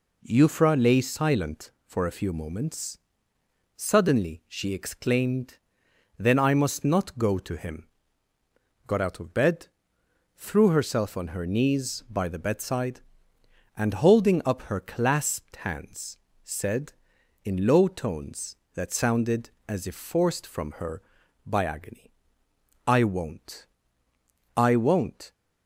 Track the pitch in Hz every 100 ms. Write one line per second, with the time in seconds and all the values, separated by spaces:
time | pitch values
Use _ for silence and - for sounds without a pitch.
0 | _ _ - 117 156 - 160 147 120 131
1 | 127 - 156 127 78 78 - _ _ -
2 | 87 - 98 85 78 92 156 - - -
3 | _ _ _ _ _ _ _ - - 214
4 | 175 127 85 80 _ - 98 95 - -
5 | 127 123 127 127 123 - _ _ _ _
6 | _ - 107 131 135 143 143 - 143 175
7 | - 123 110 95 - 85 87 78 - _
8 | _ _ _ _ _ _ _ _ - 101
9 | 95 - 85 - 147 170 - _ _ _
10 | _ _ _ _ - 202 214 156 123 120
11 | 101 95 87 90 87 104 139 139 127 -
12 | - 101 90 85 98 107 - 127 127 127
13 | - _ _ _ _ _ _ - 107 95
14 | 170 226 196 175 135 - - 95 - -
15 | 120 147 - - _ - 101 76 - -
16 | - - _ _ - - 98 117 151 _
17 | _ _ _ _ 104 92 101 160 190 185
18 | 113 78 71 - - - _ - 87 -
19 | 120 117 117 117 - _ - 104 92 -
20 | - 170 175 - - - 78 - 85 82
21 | _ _ _ _ - 104 85 78 - -
22 | _ _ _ _ _ _ _ _ - 123
23 | 113 90 80 80 - - _ _ _ _
24 | _ _ _ _ _ - 120 120 120 180
25 | 113 _ - _ _ _